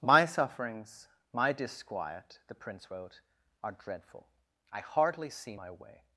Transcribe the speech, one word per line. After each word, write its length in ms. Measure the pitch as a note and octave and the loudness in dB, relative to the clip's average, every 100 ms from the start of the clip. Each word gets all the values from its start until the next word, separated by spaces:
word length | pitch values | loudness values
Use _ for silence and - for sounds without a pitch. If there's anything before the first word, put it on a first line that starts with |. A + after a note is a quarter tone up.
"My 220 | C#3 D3+ | 10 8
sufferings, 840 | E3 - C3+ - A#2+ A2 G#2+ - - _ _ | 8 2 0 -2 -6 -6 -14 -18 -20 _ _
my 220 | A#2 C3 | 0 2
disquiet," 840 | C#3 B2+ - - G2+ D#2 E2+ - - _ | 2 -4 -8 -8 -6 -6 -8 -14 -20 _
the 80 | |
Prince 360 | A#2 - G2 - | -14 -12 -12 -12
wrote, 320 | F#2 F#2 - _ _ _ _ | -12 -12 -18 _ _ _ _
"are 80 | G#2+ | -10
dreadful. 560 | F#2+ - F2+ - - _ _ _ _ _ | -8 -10 -10 -10 -20 _ _ _ _ _
I 80 | G2+ | -12
hardly 500 | - D#3 D#3+ E3 D3+ | -2 2 2 2 -10
see 280 | - - | -10 -12
my 180 | G#2 F2+ | -12 -12
way. 340 | F2+ - - _ | -14 -18 -20 _